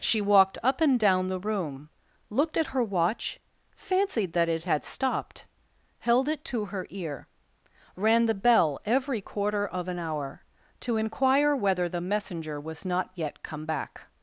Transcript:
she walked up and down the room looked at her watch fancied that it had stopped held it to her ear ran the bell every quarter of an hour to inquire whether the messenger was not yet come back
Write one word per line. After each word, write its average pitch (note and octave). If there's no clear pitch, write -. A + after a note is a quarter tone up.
she -
walked G3
up C4+
and C#4
down F#3
the F#3
room E3
looked C#4+
at D#4+
her B3+
watch F#3+
fancied F#4
that E3+
it E3
had D#3+
stopped -
held B3
it D4+
to G#3+
her F#3
ear D#3+
ran A3+
the A3
bell G3
every B3+
quarter G#3
of F3
an F3
hour D#3
to A3+
inquire C4+
whether F#3
the F3
messenger E3+
was D#3
not F#3
yet D#3
come D#3
back D3+